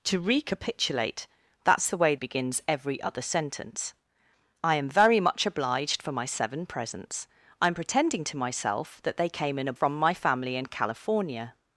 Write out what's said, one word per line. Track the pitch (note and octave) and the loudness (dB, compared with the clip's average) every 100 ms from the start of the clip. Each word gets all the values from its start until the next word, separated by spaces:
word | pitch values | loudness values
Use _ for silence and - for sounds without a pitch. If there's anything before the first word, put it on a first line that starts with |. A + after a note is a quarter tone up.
To | - F#3+ | -2 -2
recapitulate | F3 C4+ - - - - - C3+ A2 - - _ _ _ | 2 0 0 -4 -4 -4 -2 0 -2 -4 -16 _ _ _
(that's | - - - | 2 4 2
the | F3+ | 2
way | E3 | 2
begins | C#3+ - C3+ B2+ B2 - | 2 -2 -4 -2 -2 -2
every | D3 C#3 C3+ | -2 -2 -4
other | - - | -6 -6
sentence), | - E3+ D3 - - - - _ _ _ _ _ _ _ | -2 -2 -2 -8 -10 -10 -10 _ _ _ _ _ _ _
I | E3 D3+ | 0 0
am | C#3 | 2
very | D#3 A3 A3+ | 6 8 8
much | F3+ - | 4 2
obliged | G#3 D3+ C3 B2+ D3 - | -2 0 0 0 0 -4
for | - | -2
my | C3 B2 | -4 -4
seven | - A2 C#3 | -2 -2 -2
presents. | F3 C3 A2+ F#2 - - - _ _ _ | -6 -6 -6 -8 -10 -12 -12 _ _ _
I'm | F3 | 0
pretending | E3+ D#3+ B3+ D#4+ F#3+ | 0 0 2 2 0
to | D3+ C#3+ | -4 -4
myself | B2 B2+ G#2+ G#2 D3+ - | -4 -2 -2 -2 -6 -6
that | - - | -6 -2
they | E3+ | -2
came | - D3 C#3 | 0 -2 -2
in | C3+ | -4
a | |
from | B2 C#3+ D3+ | 0 0 4
my | D#3+ | 2
family | F#3 D#3+ B2+ B2+ B2+ | 2 0 0 -2 -4
in | C3 | -6
California. | - G#2+ - - G#3+ F3+ A#2 A#2 _ _ | -2 -2 -2 0 0 0 -6 -10 _ _